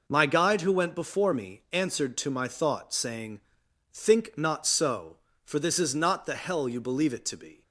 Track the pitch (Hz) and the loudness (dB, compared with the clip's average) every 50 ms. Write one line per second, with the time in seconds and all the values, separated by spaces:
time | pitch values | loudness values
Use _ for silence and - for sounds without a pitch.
0 | _ _ 143 147 151 143 147 165 175 196 214 196 160 196 190 185 175 175 160 170 | _ _ 4 4 4 6 6 4 4 4 2 2 2 2 2 2 0 0 -2 -8
1 | 165 - - 190 202 196 156 123 101 92 98 - _ _ - 180 190 170 - - | -8 -4 0 0 2 2 0 -2 -4 -8 -14 -18 _ _ -2 -2 0 0 0 -2
2 | 147 127 123 - - 147 135 127 127 123 - - 165 151 123 92 - - - - | -2 -2 -2 -4 -4 -4 -2 -2 -4 -4 -2 0 0 0 0 0 -4 -6 -4 -4
3 | - 123 117 113 113 110 107 - _ _ _ _ _ _ _ _ _ _ - - | -4 -4 -6 -8 -10 -10 -12 -14 _ _ _ _ _ _ _ _ _ _ -18 -2
4 | - - 220 226 220 - - 143 156 160 151 - - - - - 160 139 120 98 | 4 6 6 6 4 -4 -6 -2 -2 0 -2 0 0 0 2 2 2 0 0 -2
5 | 82 80 82 _ _ _ _ _ _ - - 147 143 170 - 175 175 139 127 151 | -6 -14 -20 _ _ _ _ _ _ -4 -4 -2 0 0 0 0 0 0 0 0
6 | 165 180 190 - - - 135 - - 175 185 160 139 123 120 123 110 123 127 135 | 2 2 0 0 -4 -8 -8 -6 -6 -4 -4 -2 -2 -2 -4 -6 -6 -4 -2 0
7 | 160 147 120 101 - - - 80 80 80 78 - _ _ | 0 0 -2 -4 -8 -10 -10 -10 -16 -20 -20 -20 _ _